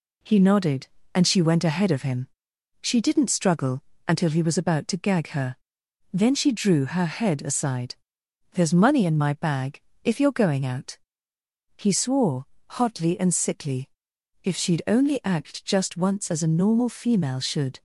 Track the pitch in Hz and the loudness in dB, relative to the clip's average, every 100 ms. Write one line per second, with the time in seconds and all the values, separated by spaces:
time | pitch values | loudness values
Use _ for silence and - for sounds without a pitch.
0 | _ _ - 214 190 202 175 135 - - | _ _ 2 4 6 4 0 -4 -8 -20
1 | - 185 175 196 165 170 170 151 202 135 | -4 0 2 4 2 2 2 0 0 0
2 | 135 127 131 _ _ _ _ _ - 247 | -2 -4 -6 _ _ _ _ _ -2 0
3 | 247 311 240 - 196 165 131 127 - - | 2 0 0 0 0 0 -2 -4 -10 -8
4 | - 170 170 160 170 165 180 156 - 185 | -2 0 2 2 0 0 0 -2 -2 -4
5 | 208 185 147 143 131 131 _ _ _ _ | 0 -2 -2 -4 -6 -8 _ _ _ _
6 | _ 175 226 277 302 220 208 160 135 180 | _ 0 0 2 0 0 2 2 2 -2
7 | 170 - 226 143 147 - 147 127 123 - | -2 -2 -2 -2 -2 -4 -2 -4 -8 -14
8 | _ _ _ _ _ - 165 175 226 302 | _ _ _ _ _ -2 2 4 4 4
9 | 175 156 147 147 160 135 131 - _ _ | 2 2 0 -2 -2 -2 -6 -10 _ _
10 | 233 226 285 254 196 139 135 127 - - | -4 0 0 2 0 0 -2 -6 -10 -18
11 | _ _ _ _ _ _ _ _ 208 175 | _ _ _ _ _ _ _ _ -2 0
12 | - 269 208 127 - - _ - 240 - | 0 0 0 -2 -10 -20 _ -2 -2 0
13 | 165 175 185 - - 170 143 131 131 _ | -2 0 0 0 -2 -4 -6 -6 -8 _
14 | _ _ _ _ 196 170 - 165 - 220 | _ _ _ _ -6 -4 -2 -2 2 0
15 | 285 277 196 170 - - - 190 185 170 | 2 -2 -2 -4 -4 -16 -2 -2 -2 -2
16 | 190 196 - 156 160 160 196 226 240 - | -2 -2 -4 -2 0 2 2 2 0 -4
17 | 240 226 147 131 - 156 131 - | -2 0 0 -4 -4 -2 -4 -4